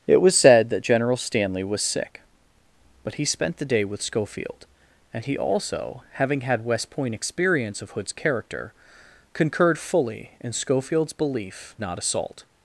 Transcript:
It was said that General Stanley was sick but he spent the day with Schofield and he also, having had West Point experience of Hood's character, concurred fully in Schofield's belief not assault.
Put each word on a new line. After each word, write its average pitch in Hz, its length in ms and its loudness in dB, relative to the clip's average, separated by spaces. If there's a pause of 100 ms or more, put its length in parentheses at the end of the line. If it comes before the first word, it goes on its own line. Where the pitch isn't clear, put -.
It 147 140 8
was 185 160 6
said 117 320 8
that 98 140 -2
General 120 340 2
Stanley 95 460 -2
was 98 180 -4
sick - 400 -4 (800)
but - 120 -8
he 147 100 -4
spent - 320 -2
the 151 80 -6
day 120 180 2
with 101 180 -6
Schofield - 680 -6 (460)
and 117 120 -8
he 135 120 -4
also, - 680 -4 (100)
having 135 280 0
had 123 220 -2
West 117 260 -2
Point 131 240 -4
experience 135 680 -2
of 107 100 -12
Hood's - 220 -8
character, 110 600 -4 (600)
concurred 170 440 2
fully 113 640 -2
in 120 140 -6
Schofield's 147 580 0
belief 127 680 -6
not 90 180 -4
assault. - 460 -4 (220)